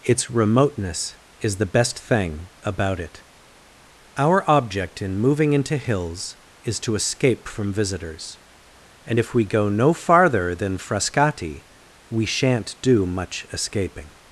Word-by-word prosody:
'Its 125 +1 +1
remoteness 110 - +1 0.3
is 105 -4 -2
the 110 - 0
best 120 +5 +1
thing 90 -8 -2 0.2
about 95 -2 -2
it. 85 - -12 0.9
Our 165 +6 +3
object 100 - +1
in 95 -1 -5
moving 145 +6 +3
into 140 +2 +1
hills 90 -6 -5 0.3
is - - -3
to - - -2
escape - - +1
from 100 -2 -5
visitors, 95 -6 -5 0.7
and 115 +1 +1
if 115 - 0
we 120 -2 +4
go 105 0 +1
no 125 +11 +4
farther 160 - +4
than 95 0 -4
Frascati 105 - -1 0.5
we 110 -1 -1
shan't 120 0 0
do 120 -7 +4
much 90 0 -6
escaping. - - -4
110 Hz, 135 wpm, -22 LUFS, 95-130 Hz, 0.9 s, we